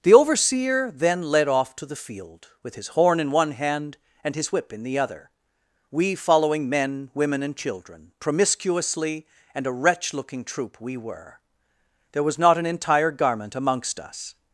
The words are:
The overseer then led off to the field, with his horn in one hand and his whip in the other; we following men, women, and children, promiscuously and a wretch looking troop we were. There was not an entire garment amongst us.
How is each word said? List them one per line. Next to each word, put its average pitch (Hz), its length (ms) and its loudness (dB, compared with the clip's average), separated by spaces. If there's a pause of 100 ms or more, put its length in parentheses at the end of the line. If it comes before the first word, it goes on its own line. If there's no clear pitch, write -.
The 180 120 10
overseer 262 760 4
then 170 300 0
led 151 260 2
off 131 280 0
to - 100 -12
the 143 100 -10
field, 92 540 -14 (160)
with 120 120 -12
his 107 120 -14
horn 170 320 4
in 143 120 -2
one 156 200 2
hand 147 460 -4 (260)
and 147 100 -4
his 151 200 -4
whip 175 200 -4
in 110 120 -12
the 131 160 -4
other; 107 320 -4 (600)
we 175 260 0
following 156 520 2
men, 139 460 -4
women, 143 280 0
and 143 140 -6
children, 87 640 -10
promiscuously 156 1080 -2 (280)
and 135 140 -4
a 127 40 -2
wretch 151 400 2
looking 131 300 -8
troop - 380 -8
we 127 160 -8
were. 92 420 -12 (720)
There 147 140 -2
was 151 140 0
not 170 200 6
an 170 80 -4
entire 160 460 0
garment 117 420 -2
amongst 131 460 -4
us. - 340 -16 (180)